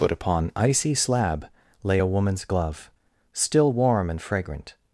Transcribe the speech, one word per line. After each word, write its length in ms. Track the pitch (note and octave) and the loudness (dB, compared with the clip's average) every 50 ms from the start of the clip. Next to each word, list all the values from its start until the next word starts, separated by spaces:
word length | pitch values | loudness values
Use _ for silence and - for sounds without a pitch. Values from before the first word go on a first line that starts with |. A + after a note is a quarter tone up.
But 100 | F2 F2 | 0 0
upon 400 | E2+ - - F#2+ F2 E2 D#2+ E2+ _ | -2 -2 0 0 0 0 0 -2 _
icy 400 | - A2+ C3 C#3 - - D3+ D3 | 0 0 2 2 0 0 -2 -2
slab 500 | - - - B2 B2 A2 F2 D#2 D2 - - _ _ _ _ _ _ - | -2 0 0 0 0 2 0 -2 -4 -6 -14 _ _ _ _ _ _ -2
lay 160 | G2 F#2+ | 0 2
a 80 | F#2+ F#2+ | 2 2
woman's 400 | F#2 F#2+ G2+ G2+ G2+ F#2+ F#2 - | 2 2 2 2 0 0 -2 -4
glove 440 | - G2 F2+ E2+ D#2+ D#2 - - - _ _ _ _ _ _ _ _ _ | -2 -2 0 0 -2 -6 -10 -16 -20 _ _ _ _ _ _ _ _ _
still 400 | - - - - D3+ D3 C#3+ A#2+ | -6 -4 2 2 4 4 4 2
warm 360 | A#2 B2+ B2+ A#2 G#2 F#2 E2+ | 2 2 2 2 2 0 -2
and 120 | E2 D#2+ | -4 -6
fragrant. 540 | - - G#2 G2 F2 - D2 D2 - - - _ _ _ | -4 -4 -4 -4 -4 -6 -10 -12 -12 -16 -20 _ _ _